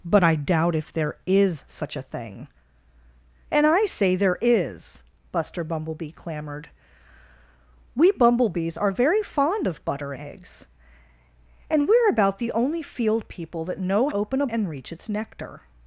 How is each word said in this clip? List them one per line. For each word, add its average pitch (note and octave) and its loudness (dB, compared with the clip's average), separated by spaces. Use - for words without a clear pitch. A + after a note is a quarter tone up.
"But F3+ 4
I E3 4
doubt E3 0
if D#3 -4
there D3+ -4
is F#3+ 2
such - -8
a C3 -6
thing." A#2 -12
"And D4 4
I F4+ 4
say F#3 2
there F#3 2
is!" E3+ 0
Buster E3+ -2
Bumblebee D#3 -6
clamored. D3+ -10
"We E4 6
Bumblebees A3+ 2
are G3+ 0
very D4+ 2
fond E4 0
of - -6
butter C#3 -4
eggs. - -14
And D4 2
we're A#4 6
about G#3 2
the B3 -4
only D4 0
field A3 -2
people E3 -8
that F3+ -6
know G3 2
open C4+ -2
a C#4+ 0
and A3 -2
reach D3 -8
its - -12
nectar." D3 -8